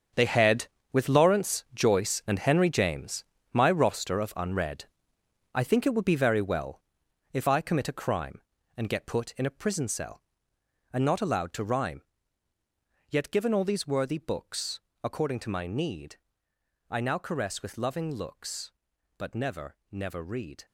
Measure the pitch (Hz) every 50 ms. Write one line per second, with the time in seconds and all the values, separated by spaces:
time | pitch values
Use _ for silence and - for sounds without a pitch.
0 | _ _ _ - 120 113 - 120 110 107 110 117 - _ _ _ _ _ - 135
1 | 127 - 135 143 160 180 196 208 180 - - - - _ 127 - - 113 104 92
2 | 107 - - - _ - 101 92 - 139 147 175 180 180 151 - 98 87 76 69
3 | 65 - - - - _ _ _ _ _ - 123 127 156 185 165 135 104 - -
4 | - - 90 101 107 107 - - 90 90 95 95 85 73 73 - - _ _ _
5 | _ _ _ _ _ _ _ _ _ _ _ 131 127 - 214 247 - 277 233 226
6 | 190 - 170 135 135 120 110 107 101 92 90 78 69 67 65 _ _ _ _ _
7 | _ _ _ _ _ _ - 135 - 139 135 151 - - 175 147 - - - -
8 | - - 110 87 76 69 - - _ _ _ _ _ _ _ - 113 104 110 98
9 | _ - - 120 117 - - - 135 139 _ _ - 214 190 - 135 107 - -
10 | 78 55 - - _ _ _ _ _ _ _ _ _ _ _ _ _ _ - 127
11 | 135 143 170 - 220 165 120 92 85 90 - - 107 101 120 135 127 90 71 69
12 | _ _ _ _ _ _ _ _ _ _ _ _ _ _ _ _ _ _ _ _
13 | _ _ - 143 139 - - 208 202 233 220 196 190 190 208 190 - 143 139 135
14 | 135 131 151 160 _ - 101 - _ _ - - - - - - _ _ _ _
15 | - 117 - - 156 143 131 113 - 110 98 90 87 87 98 131 170 160 98 76
16 | 73 73 - _ _ _ _ _ _ _ _ _ _ _ _ _ _ _ - 120
17 | 120 127 147 180 - - 175 139 110 95 - - - 98 - - 113 131 139 170
18 | 165 160 143 107 92 - - _ - - - - - - _ _ _ _ _ _
19 | _ _ _ _ 98 - - 113 131 139 95 80 73 71 _ _ _ _ - 98
20 | 98 92 87 87 82 87 110 127 107 76 67 - - _